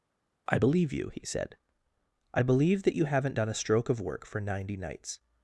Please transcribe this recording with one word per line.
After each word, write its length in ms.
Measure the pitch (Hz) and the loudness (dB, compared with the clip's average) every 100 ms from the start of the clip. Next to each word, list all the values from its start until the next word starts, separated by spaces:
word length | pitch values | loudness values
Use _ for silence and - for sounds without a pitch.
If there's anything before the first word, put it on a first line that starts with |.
| _ _ _ _ - | _ _ _ _ -2
"I 100 | - | 2
believe 360 | 117 175 165 | 4 4 0
you," 180 | 69 50 | -2 -6
he 100 | - | -10
said. 320 | - - 50 - _ _ _ _ _ _ _ | -8 -6 -6 -10 _ _ _ _ _ _ _
"I 80 | - | 0
believe 400 | 123 127 160 196 | 4 4 4 4
that 140 | - - | 2 2
you 80 | |
haven't 320 | 147 139 135 | 0 2 0
done 160 | - 110 | -2 -2
a 100 | 110 | -4
stroke 300 | - 110 117 | 2 2 2
of 100 | 117 | -2
work 240 | 87 65 | -4 -8
for 160 | - 110 | -8 -6
ninety 380 | 101 95 98 98 | -4 -4 -4 -6
nights." 420 | 87 - - - _ _ | -8 -10 -12 -16 _ _